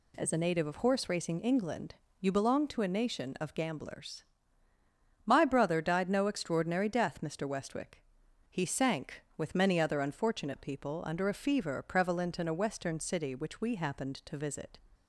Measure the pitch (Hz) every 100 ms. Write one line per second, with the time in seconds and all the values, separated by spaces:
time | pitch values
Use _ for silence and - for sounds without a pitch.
0 | _ - 156 165 170 175 151 147 240 262
1 | - 180 - 165 233 269 170 - 160 -
2 | _ _ 190 196 220 277 294 - 190 190
3 | 233 - 135 - 156 - 160 156 - -
4 | - - _ _ _ _ _ _ _ _
5 | _ _ - 269 311 262 196 160 160 175
6 | 180 196 202 - - 165 160 175 208 240
7 | 190 - 156 - 143 139 - - - -
8 | _ _ _ _ _ - 190 - 262 165
9 | - - _ - 156 180 196 175 156 147
10 | 143 - 220 - 147 131 - 135 139 160
11 | - 165 190 202 285 277 156 123 - 190
12 | 185 175 175 165 165 160 214 - 175 160
13 | - 180 143 131 156 - 226 214 160 139
14 | 135 135 - 147 147 - - - - -